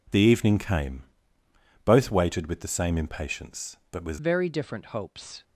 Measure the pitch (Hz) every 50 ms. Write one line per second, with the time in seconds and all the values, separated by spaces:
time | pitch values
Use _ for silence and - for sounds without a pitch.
0 | _ - - 101 104 117 117 - - 110 104 95 - - 95 78 71 65 65 65
1 | - _ _ _ _ _ _ _ _ _ _ _ _ _ _ _ _ 104 110 135
2 | 127 - 104 92 87 87 - 92 80 78 87 - - - - - 90 87 85 82
3 | 78 - - - 78 69 - - - - - - - - - _ _ _ - 87
4 | 87 82 78 76 151 165 175 180 185 180 143 156 139 - 127 104 - - - 110
5 | 95 - _ - - - - - _ _ _